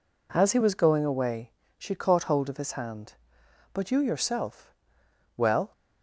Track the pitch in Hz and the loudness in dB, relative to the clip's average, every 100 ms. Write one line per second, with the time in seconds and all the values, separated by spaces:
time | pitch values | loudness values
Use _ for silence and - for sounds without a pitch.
0 | _ _ _ 165 196 247 220 190 160 156 | _ _ _ 0 2 4 2 4 4 4
1 | 147 131 123 117 117 _ _ _ - 190 | 0 0 -2 -4 -10 _ _ _ -10 -4
2 | - 175 - 147 139 135 143 - 117 107 | 2 2 2 0 0 -6 -8 -8 -8 -10
3 | 107 _ _ _ _ _ _ - 190 262 | -14 _ _ _ _ _ _ -8 -2 0
4 | 277 147 - 240 110 - - _ _ _ | 0 -2 -2 -4 -4 -8 -20 _ _ _
5 | _ _ _ - 113 117 202 _ _ _ | _ _ _ 0 2 2 -2 _ _ _